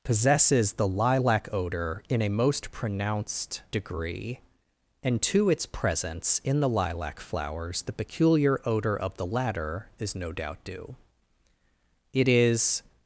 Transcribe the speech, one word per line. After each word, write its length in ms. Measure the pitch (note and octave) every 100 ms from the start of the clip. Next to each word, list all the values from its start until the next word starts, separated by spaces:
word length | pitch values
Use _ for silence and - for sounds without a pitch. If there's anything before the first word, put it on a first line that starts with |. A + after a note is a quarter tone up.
possesses 680 | - A2 B2 D3+ - C3 G2+
the 140 | - G2+
lilac 640 | F#2+ A#2 C3+ B2+ A2 -
odor 520 | G2+ F2+ E2+ E2 E2 -
in 120 | A#2+
a 80 | G#2
most 420 | G#2 C3 C#3+ -
pronounced 880 | - A2+ G2 G2+ G#2+ - - - - -
degree, 720 | A2 - E2 E2 F#2 G#2 B2 _ _ _ _ _ _
and 200 | B2+ A#2+
to 280 | - G3 G3+
its 160 | D#3 -
presence 760 | - G#2 D#2+ E2 D#2+ - -
in 160 | C3+ D3
the 80 | C#3
lilac 520 | A2 F2 E2+ D#2 -
flowers 640 | - E2 D2 D#2+ E2+ F2
the 100 | -
peculiar 680 | - G#2+ - D#3+ D#3+ C#3+ C3+ B2
odor 300 | A2 A2 G#2
of 180 | F#2+ -
the 100 | F2+
latter 640 | A#2 B2+ F#2+ D#2 F2 - _
is, 160 | G#2+
no 180 | F#2+ E2+
doubt, 260 | - D2+ D2+
due. 320 | - F#2 - C3 _ _ _ _ _ _ _ _ _ _ _
It 160 | C3 C3
is 540 | B2 A#2+ A#2 - - - _